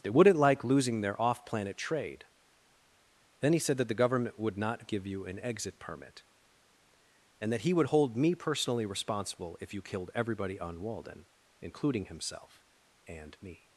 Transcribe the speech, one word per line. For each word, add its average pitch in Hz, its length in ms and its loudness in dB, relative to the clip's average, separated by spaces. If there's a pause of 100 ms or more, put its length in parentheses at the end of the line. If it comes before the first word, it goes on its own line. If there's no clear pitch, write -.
They 98 60 -4
wouldn't 165 300 8
like 139 240 6
losing 123 380 4
their 101 200 0
off 117 240 0
planet 98 320 -4
trade! 101 480 -4 (1120)
Then 147 140 4
he 165 60 4
said 143 180 0
that 123 100 2
the 113 80 -2
government 120 440 2
would 107 180 -2
not 107 300 -4
give 101 200 -4
you 95 180 -6
an 92 140 -8
exit 104 400 -8
permit, 69 440 -14 (1160)
and 107 120 -4
that 117 100 -2
he 165 120 2
would 160 140 4
hold 135 320 4
me 156 180 2
personally 127 520 -2
responsible 95 760 -6
if 101 120 -12
you 98 100 -8
killed 90 320 -8
everybody 104 440 -2
on 85 220 -8
Walden, 98 460 -10 (340)
including 107 460 -2
himself - 580 -12 (420)
and 78 340 -14
me. 90 260 -16 (100)